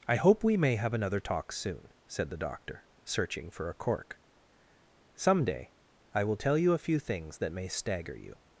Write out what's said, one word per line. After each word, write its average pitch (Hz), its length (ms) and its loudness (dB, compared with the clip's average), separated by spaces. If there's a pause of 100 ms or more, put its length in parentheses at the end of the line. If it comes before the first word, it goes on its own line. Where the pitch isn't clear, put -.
"I 120 80 4
hope 175 280 6
we 220 140 4
may 143 180 4
have 110 180 0
another 101 260 0
talk 87 320 -4
soon," - 420 -8 (140)
said 78 220 -4
the 82 80 -8
doctor, - 480 -8 (180)
searching - 480 -4
for 82 180 -6
a 82 40 -6
cork. - 460 -4 (960)
"Some 185 300 4
day 67 280 -4 (400)
I 101 100 2
will 104 140 0
tell 143 200 2
you 175 160 4
a 165 60 2
few 156 200 0
things 82 380 -6
that 82 160 -2
may 92 140 -6
stagger 85 500 -4
you." 50 180 -14 (240)